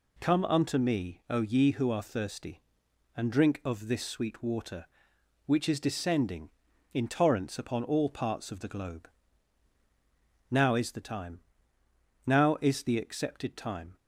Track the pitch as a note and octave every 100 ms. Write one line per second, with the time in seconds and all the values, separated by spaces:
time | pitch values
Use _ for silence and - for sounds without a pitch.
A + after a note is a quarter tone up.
0 | _ _ - F3+ F#3 E3 D#3+ C#3 B2 G#2+
1 | F2+ F2 - A#2+ G#2+ B2+ C#3 C3+ B2+ G#2+
2 | - A2+ G2+ - D#2+ E2 _ _ _ _
3 | _ - A#2 A#2 D#3 C#3+ C3+ A2 A2 A#2+
4 | - - A2+ - A#2 A#2 - F2+ - _
5 | _ _ _ _ - D3+ - C#3+ D3 -
6 | F3+ D#3+ A2 E2+ D#2+ _ _ _ _ C3+
7 | A#2 - F3 A2 F#2+ - - A#2+ A#2+ D3+
8 | D3 - A#2 G#2+ - G2 G#2 G2+ F#2 E2
9 | - _ _ _ _ _ _ _ _ _
10 | _ _ _ _ _ C3 C3+ A#2+ A#2 A2+
11 | - G#2+ F2 E2+ _ _ _ _ _ _
12 | _ _ - C3+ D3+ D#3 C#3+ C#3 - A#2
13 | - - - - - - A#2 F2+ E2+ F2+